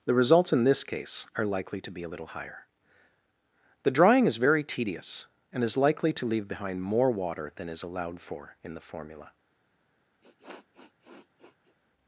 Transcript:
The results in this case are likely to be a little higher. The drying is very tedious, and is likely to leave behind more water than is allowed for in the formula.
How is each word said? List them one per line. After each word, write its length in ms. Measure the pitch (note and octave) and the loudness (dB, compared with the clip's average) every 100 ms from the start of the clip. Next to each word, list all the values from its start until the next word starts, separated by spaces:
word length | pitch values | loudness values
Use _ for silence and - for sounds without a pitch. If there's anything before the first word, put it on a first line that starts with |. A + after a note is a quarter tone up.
The 80 | - | 2
results 360 | B2 B2 E3 F3+ | 4 8 6 6
in 120 | C#3 | 4
this 200 | B2 C#3 | 4 4
case 440 | - D#2 C#2 - - | 0 -8 -8 -10 -8
are 100 | - | -4
likely 340 | G#2+ F#2+ F#2 G2 | -2 -2 -4 -10
to 100 | F#2+ | -10
be 100 | F2 | -10
a 80 | E2+ | -10
little 200 | E2 D#2+ | -10 -10
higher. 400 | D2+ C#2+ - - _ _ _ _ _ _ _ _ _ _ _ | -12 -12 -14 -20 _ _ _ _ _ _ _ _ _ _ _
The 80 | C#3 | 0
drying 360 | C3 F#3 C4 G#3 | 6 6 8 4
is 100 | A2 | 2
very 260 | C3 D#3 | 2 2
tedious, 640 | D3 - A2 D#2+ - - - _ _ | -2 -4 -4 -4 -10 -12 -14 _ _
and 100 | B2+ | -4
is 160 | A#2 C3+ | -2 2
likely 360 | C#3+ D#3 D#3+ | 2 2 -2
to 120 | D#3 | 0
leave 220 | A#2+ A2 G2+ | -2 -2 -4
behind 340 | G2+ G2 F#2 | -8 -6 -6
more 300 | F#2 A2 C3 | -2 2 2
water 400 | G#2+ F2+ D#2 D2 - | 0 -4 -6 -10 -10
than 100 | E2+ | -10
is 160 | E2 | -8
allowed 380 | F2+ F2+ E2+ F2 | -8 -6 -8 -10
for 340 | - D#2 C#2+ - | -12 -12 -12 -16
in 120 | - | -14
the 60 | D#2+ | -14
formula. 500 | - E2 D2+ D2+ D2 _ _ _ _ _ _ _ _ _ - _ - - _ - - _ - - _ _ - _ _ _ _ _ | -12 -14 -12 -16 -20 _ _ _ _ _ _ _ _ _ -20 _ -20 -20 _ -20 -20 _ -20 -20 _ _ -20 _ _ _ _ _